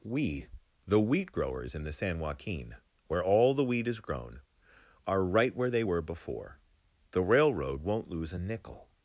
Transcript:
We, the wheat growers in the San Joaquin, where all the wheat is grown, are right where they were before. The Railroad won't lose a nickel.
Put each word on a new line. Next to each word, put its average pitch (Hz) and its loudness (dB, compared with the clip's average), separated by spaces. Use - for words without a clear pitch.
We, 104 -2
the 101 6
wheat 131 0
growers 64 -4
in 76 -6
the 76 -6
San 87 -2
Joaquin, 73 -6
where 87 0
all 110 6
the 139 2
wheat 120 0
is 117 -4
grown, 62 -8
are 95 2
right 107 2
where 123 0
they 117 2
were 87 2
before. 80 -8
The 92 2
Railroad 90 2
won't 104 -2
lose 82 -4
a 90 -6
nickel. 92 -8